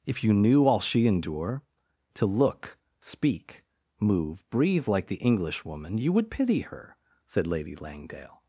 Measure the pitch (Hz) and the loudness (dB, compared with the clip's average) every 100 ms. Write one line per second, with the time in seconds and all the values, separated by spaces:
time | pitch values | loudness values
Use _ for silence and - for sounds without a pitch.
0 | - 127 110 101 107 143 135 107 - 120 | -6 0 4 6 6 6 6 2 0 2
1 | 117 92 82 76 87 135 _ _ _ _ | 4 2 -2 -4 -6 -6 _ _ _ _
2 | _ - 104 104 139 - - - _ _ | _ -2 -2 2 0 0 -18 -18 _ _
3 | - - 151 90 - - _ _ _ _ | -18 -2 -2 -2 -10 -20 _ _ _ _
4 | 104 95 78 87 _ 117 165 180 120 98 | 0 2 -2 -8 _ 0 2 0 0 -2
5 | - 95 123 110 80 - 82 76 78 107 | -2 -2 2 2 0 -6 -10 -12 -6 -4
6 | 139 196 220 - 254 180 - - - - | 0 0 -2 -4 0 0 -4 -14 -18 -20
7 | _ _ _ - 82 82 76 73 78 73 | _ _ _ -2 -2 -4 -6 -12 -12 -14
8 | 78 71 65 - | -14 -16 -16 -20